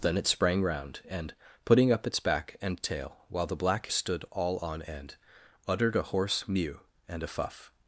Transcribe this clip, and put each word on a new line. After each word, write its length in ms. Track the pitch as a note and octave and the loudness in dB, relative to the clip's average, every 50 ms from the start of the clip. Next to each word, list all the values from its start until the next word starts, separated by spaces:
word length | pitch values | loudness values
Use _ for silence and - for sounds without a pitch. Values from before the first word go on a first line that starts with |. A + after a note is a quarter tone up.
Then 160 | - F2 E2 | 2 2 2
it 100 | F#2 E2+ | 2 2
sprang 360 | - - - F#2 F2+ F2+ G2 F#2+ | 0 2 4 2 2 4 2 2
round, 360 | F2+ D#2 C#2+ C#2 C#2 C2 - - | 0 -2 -4 -6 -10 -14 -14 -12
and, 260 | - F2+ F2 D#2+ D#2+ - _ - - - _ _ | -8 -8 -6 -6 -8 -12 _ -20 -20 -20 _ _
putting 280 | - - B2+ C3 B2+ | 6 8 8 8 6
up 160 | A#2 G#2+ - | 4 2 0
its 120 | A#2+ - - | -2 -4 0
back 380 | - F#2+ D#2 D2 D2+ - - - | 0 2 0 0 -2 -8 -12 -6
and 220 | - F#2+ F2+ - | -4 -4 -4 -4
tail, 360 | - - F2 D2 C2+ C#2+ - - - _ | -4 -4 -4 -4 -6 -8 -12 -16 -16 _
while 180 | - F2 F2 | -4 -4 -2
the 80 | E2 F#2 | -2 -2
black 320 | D#2+ F2+ F2+ G2 G#2+ - - | 0 2 2 2 0 -2 -4
stood 340 | - - - - F2+ D#2+ - - | -4 -2 0 -2 -4 -4 -4 -8
all 260 | - F#2+ F2+ F2+ F#2 | -4 -2 -2 -2 -2
on 240 | - - E2 D#2 E2 D#2 | -2 -4 -4 -6 -6 -6
end, 320 | E2 D2+ C#2+ C#2+ C#2 - _ _ - - - - - _ _ _ | -8 -8 -10 -10 -14 -16 _ _ -20 -20 -20 -20 -20 _ _ _
uttered 280 | - F#2 G2 A#2 A2+ A2 | -2 0 2 2 2 2
a 140 | G2 F2 - | 0 0 2
hoarse 380 | - F#2+ F#2+ G2+ - - - | 0 0 2 2 0 -2 -2
mew 320 | - G2 F#2+ E2+ D2 - - - _ _ _ _ | 0 0 0 0 0 -4 -10 -18 _ _ _ _
and 140 | - F2 E2 | -8 -6 -6
a 60 | E2 | -6
fuff. 460 | E2 - - - - - - - - _ _ _ | -4 -2 -4 -4 -4 -6 -14 -20 -20 _ _ _